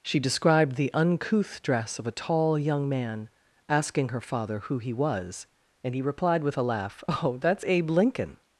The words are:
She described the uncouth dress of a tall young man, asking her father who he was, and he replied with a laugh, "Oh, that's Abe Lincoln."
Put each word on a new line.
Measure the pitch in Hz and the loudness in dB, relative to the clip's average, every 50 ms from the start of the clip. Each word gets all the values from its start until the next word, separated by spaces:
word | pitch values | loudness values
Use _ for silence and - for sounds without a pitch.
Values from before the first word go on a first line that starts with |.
| _ | _
She | - - 151 | 0 0 0
described | 127 131 - - - 170 160 160 156 139 123 | 2 0 -2 2 4 6 6 6 4 4 2
the | 127 143 123 - | -2 -2 0 2
uncouth | 151 160 175 175 160 - - 220 214 196 - - - | 2 4 4 2 0 0 0 2 2 0 -2 -6 -6
dress | - - 131 113 113 - - - | 0 0 0 0 0 -4 -8 -6
of | 110 | -6
a | 117 | -6
tall | - - - - 165 160 160 160 156 | -6 -6 -2 0 2 2 4 2 2
young | 151 143 156 147 143 143 | 2 2 0 0 0 0
man, | 139 135 131 123 113 110 107 110 - _ _ _ _ _ _ _ | 0 0 0 -2 -4 -4 -6 -8 -12 _ _ _ _ _ _ _
asking | - 151 151 147 - - 151 135 123 | 0 2 2 2 0 0 0 0 0
her | 117 123 | -2 -6
father | - - 135 120 110 101 107 104 | -4 -4 -4 -2 -2 -2 -4 -6
who | - - 147 | -4 -4 -4
he | 123 107 127 113 | -4 -2 -4 -2
was, | 117 143 156 120 95 90 90 92 - - _ _ _ _ _ _ _ - | 0 0 0 0 -2 -4 -6 -10 -14 -16 _ _ _ _ _ _ _ -6
and | 127 123 | -4 -4
he | 131 | -2
replied | 131 143 143 - 180 175 170 170 | -2 -4 -2 0 0 2 2 2
with | 147 143 - | 0 -2 0
a | 143 127 | 0 0
laugh, | 120 117 107 95 101 - - - | 0 0 -2 -4 -6 -8 -8 -6
"Oh, | - 151 - 165 139 123 127 | -4 -4 0 -2 -2 -2 0
that's | 143 165 196 - - | 0 0 0 0 0
Abe | - 185 175 170 156 | 0 0 0 2 2
Lincoln." | 160 170 202 262 - - 98 76 - _ _ _ _ | 4 4 4 4 2 -2 -6 -6 -8 _ _ _ _